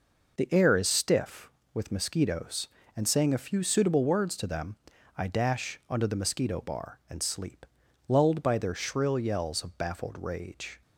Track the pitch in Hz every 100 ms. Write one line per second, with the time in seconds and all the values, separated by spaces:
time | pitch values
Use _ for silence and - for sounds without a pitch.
0 | _ _ _ - - 185 180 95 95 -
1 | - 151 - - - _ _ 117 - 98
2 | - 165 127 82 - - - _ _ -
3 | 104 143 147 131 - 196 185 - 190 156
4 | 131 190 190 - 92 82 82 107 - _
5 | - - 95 110 123 123 - - _ 123
6 | 110 101 95 - 123 87 - 64 - -
7 | _ 85 - - - - - _ _ _
8 | - 131 156 156 135 117 98 87 - 135
9 | 139 135 113 101 82 - 90 - 85 87
10 | - 92 87 87 87 - - - _